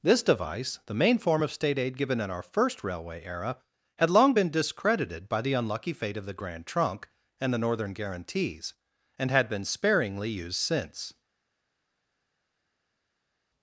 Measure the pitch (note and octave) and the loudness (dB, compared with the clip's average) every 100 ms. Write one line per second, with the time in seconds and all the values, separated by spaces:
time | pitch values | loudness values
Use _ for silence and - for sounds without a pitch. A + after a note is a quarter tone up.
0 | D3 A#3+ - A2+ D#2 F#2+ B2+ - - G#2+ | 6 4 6 2 2 -4 -6 -10 -6 2
1 | F#3 B3 F3+ D#3+ D3+ - D3+ C3+ B2+ C3 | 4 4 4 2 2 0 0 0 -2 -2
2 | C3 B2 G2+ F2+ - - B3 - G2 F2 | -2 0 -2 -6 -4 0 0 0 -6 -4
3 | E2+ E2 F2+ F2 G#2 C3 _ _ _ - | -6 -10 -8 -6 -6 -8 _ _ _ -2
4 | E3 F#3+ C4+ A3 F3+ D#3 - - G3+ A#3 | 4 6 6 6 2 0 -2 0 0 0
5 | F#2+ E2 F#2+ A2 C3 C3 A2+ G#2+ - - | -2 -6 -2 -2 0 0 0 -4 -4 -4
6 | G#2+ G#2 G2 F#2 F#2+ E2 E2 F3 C#3+ G#2 | -4 -4 -8 -8 -8 -8 -4 0 0 -2
7 | - _ _ _ C3 A#2+ A#2 A2+ G2+ F#2+ | -12 _ _ _ -2 0 0 0 -4 -4
8 | G2+ F2+ E2+ F#3+ C#3+ D#2+ - - _ _ | -6 -6 -4 -2 -2 -4 -12 -14 _ _
9 | _ - C3 C3+ A#2 G#2 G2 - G#3 G3 | _ -6 2 2 2 -4 -4 -2 2 2
10 | G#2+ G2+ A2 G2+ F2 F2+ - D#3+ F2 - | 0 -2 -4 -4 -4 -4 -2 -2 -2 -10
11 | - _ _ _ _ _ _ _ _ _ | -14 _ _ _ _ _ _ _ _ _
12 | _ _ _ _ _ _ _ _ _ _ | _ _ _ _ _ _ _ _ _ _
13 | _ _ _ _ _ _ | _ _ _ _ _ _